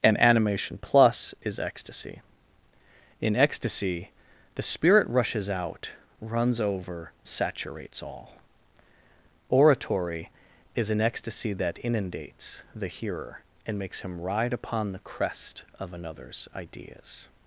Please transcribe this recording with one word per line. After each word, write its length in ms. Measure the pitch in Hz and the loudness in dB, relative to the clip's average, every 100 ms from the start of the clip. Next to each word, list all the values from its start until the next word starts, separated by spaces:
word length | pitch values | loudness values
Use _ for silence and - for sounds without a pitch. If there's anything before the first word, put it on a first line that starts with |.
And 160 | 110 104 | 6 6
animation 600 | 120 117 107 98 - - | 6 6 4 0 -4 -8
plus 520 | - 139 123 - - - | 4 8 8 6 -2 -4
is 160 | 110 - | -6 -4
ecstasy. 640 | 87 - - - - - - _ _ _ _ _ _ - - _ | -6 -6 -6 -4 -6 -10 -20 _ _ _ _ _ _ -20 -20 _
In 140 | 110 | 0
ecstasy 720 | 107 139 - 127 - 98 85 - _ - - _ | 4 4 4 2 2 2 -2 -6 _ -20 -20 _
the 60 | - | -4
spirit 460 | - - 160 208 - | -4 2 6 6 6
rushes 420 | 123 113 110 98 | 0 2 -2 -2
out, 420 | 95 85 92 - - _ _ | -2 -4 -6 -14 -16 _ _
runs 400 | 110 117 120 117 | -4 0 2 2
over 520 | 104 98 90 85 82 _ - | 0 0 -4 -8 -10 _ -2
saturates 760 | - 90 - - 78 - - | 0 0 -4 -8 -10 -10 -10
all. 400 | 73 69 - - _ _ _ - _ _ _ _ _ _ _ | -10 -12 -16 -20 _ _ _ -20 _ _ _ _ _ _ _
Oratory 840 | 131 151 135 - 98 87 82 82 _ - - _ | 6 6 6 0 -2 -2 -6 -8 _ -20 -20 _
is 140 | - 107 | -4 0
an 120 | 107 | 2
ecstasy 520 | 110 - - - 110 | 2 0 -4 -2 -2
that 260 | 95 90 - | 0 -2 -2
inundates 760 | 120 117 95 85 76 - - - - | -2 -2 -2 -6 -10 -8 -6 -6 -12
the 120 | 110 95 | -8 -8
hearer 540 | - 110 85 64 - _ _ - | -4 -6 -4 -8 -14 _ _ -6
and 120 | 104 | -6
makes 220 | 95 - | -4 -6
him 200 | 92 87 | -6 -6
ride 320 | 87 107 120 | -2 -2 -2
upon 400 | 120 - 113 104 | -4 -4 -4 -2
the 60 | 95 | -6
crest 680 | - - 98 - - - - - | -12 -4 -2 -2 -8 -8 -14 -12
of 140 | 92 | -10
another's 560 | 87 82 78 65 - - - | -8 -8 -10 -10 -10 -8 -10
ideas. 720 | 85 - - - - - - _ | -12 -12 -14 -14 -12 -12 -12 _